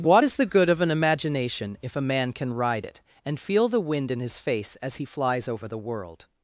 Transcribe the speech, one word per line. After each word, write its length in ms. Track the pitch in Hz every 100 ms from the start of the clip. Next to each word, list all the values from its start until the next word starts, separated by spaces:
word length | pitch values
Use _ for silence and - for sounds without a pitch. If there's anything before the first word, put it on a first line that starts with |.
What 240 | 170 202
is 140 | 277 -
the 100 | 226
good 220 | 196 175
of 120 | 165
an 120 | 175
imagination 840 | 156 160 156 156 143 123 - 104 101
if 140 | 127 147
a 40 |
man 320 | 135 135 127
can 200 | - 127
ride 340 | 120 120 113
it, 160 | - - _ _
and 160 | 143 147
feel 260 | - 202 233
the 140 | 233
wind 300 | 160 147 135
in 100 | 123
his 180 | 120 -
face 380 | - 113 101 -
as 140 | 135 -
he 100 |
flies 420 | 139 - 131 127 123
over 220 | 113 110
the 100 | 110
world? 480 | 107 110 87 82 - _